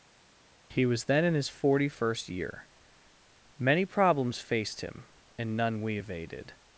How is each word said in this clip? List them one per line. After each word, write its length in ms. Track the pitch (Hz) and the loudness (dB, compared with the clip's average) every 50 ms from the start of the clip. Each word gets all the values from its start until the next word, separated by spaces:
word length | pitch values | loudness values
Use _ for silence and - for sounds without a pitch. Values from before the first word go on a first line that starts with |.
| _ _ _ _ _ _ _ _ - - - _ - _ | _ _ _ _ _ _ _ _ -20 -20 -20 _ -20 _
He 140 | - 131 127 | 0 0 2
was 180 | 123 120 117 - | 2 2 0 0
then 220 | - 135 151 170 | 2 2 4 4
in 80 | 175 165 | 4 2
his 160 | 147 135 - | 0 -2 -4
forty 400 | - - - 143 139 139 143 143 | -6 0 2 4 4 4 2 0
first 400 | - - 117 113 113 113 - - | -2 -2 -2 -2 -2 -4 -6 -8
year. 360 | 90 90 82 - - - - - _ - _ - _ - _ - _ _ - _ _ - _ - - - | -6 -6 -6 -6 -8 -14 -20 -20 _ -20 _ -20 _ -20 _ -20 _ _ -20 _ _ -20 _ -20 -8 -2
Many 240 | 127 131 147 175 196 | 2 2 4 4 2
problems 540 | 185 - 208 196 180 160 139 127 123 117 | 0 2 4 4 6 6 4 2 -2 -2
faced 420 | - - - 120 113 107 - - - | -6 -4 -2 -2 -2 -2 -4 -8 -10
him 240 | - - - - - - - - _ - - | -10 -10 -10 -14 -20 -20 -20 -20 _ -18 -10
and 200 | - 117 113 110 | -6 -4 -4 -2
none 240 | 113 117 117 113 107 | 0 0 0 -2 -2
we 160 | 107 110 107 | -4 -4 -4
evaded. 580 | 104 92 101 92 85 82 80 - 67 - - - - _ _ _ | -4 -6 -6 -8 -8 -8 -10 -12 -14 -14 -16 -20 -20 _ _ _